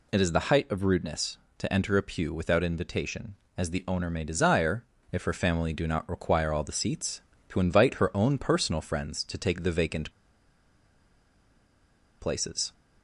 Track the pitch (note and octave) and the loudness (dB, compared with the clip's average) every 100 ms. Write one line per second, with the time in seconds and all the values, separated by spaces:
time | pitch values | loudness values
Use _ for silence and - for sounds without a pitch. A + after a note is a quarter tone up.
0 | _ G#2 F#2 D#2+ - C#3+ - G2 G2 F#2 | _ 2 4 2 4 2 2 0 4 4
1 | E2 D#2+ - - _ _ - G2 F#2+ G2 | 2 -6 -6 -8 _ _ 0 0 4 2
2 | - - D2+ D#2+ - E2+ F2 E2 F2 G2 | 2 -4 -2 -2 2 2 2 -2 -4 -4
3 | D2 - - G2 _ - F2 F2+ - F#2 | -4 -8 -12 -16 _ -4 -2 -2 -2 -2
4 | F2 E2+ D#2 D#2+ E3 C3 D#2+ A2+ _ _ | -2 -4 -4 0 2 4 2 -2 _ _
5 | _ F2+ - E2 F#2 E2 E2 D#2 E2 D#2+ | _ -4 -4 0 0 2 0 -2 -2 -2
6 | - F2 - E2+ D#2 D2+ D2 - G#2+ D#3 | -4 -10 2 2 2 -2 -4 -4 -4 -4
7 | - - _ _ _ G2 F2+ F#2+ C3+ - | -8 -10 _ _ _ 0 6 6 6 4
8 | F#2+ G2+ A#2+ C#3 - E3+ - D#2+ - D2+ | 0 2 0 0 0 0 0 -4 -2 -6
9 | C#2+ D2 - E2 F#2+ F2 F2+ E2 E2 D#2+ | -4 -8 -8 -4 -2 0 0 0 0 -2
10 | D2+ _ _ _ _ _ _ _ _ _ | -8 _ _ _ _ _ _ _ _ _
11 | _ _ _ _ _ _ _ _ _ _ | _ _ _ _ _ _ _ _ _ _
12 | _ _ - C#2+ - - - _ _ _ | _ _ -6 -4 -4 -6 -8 _ _ _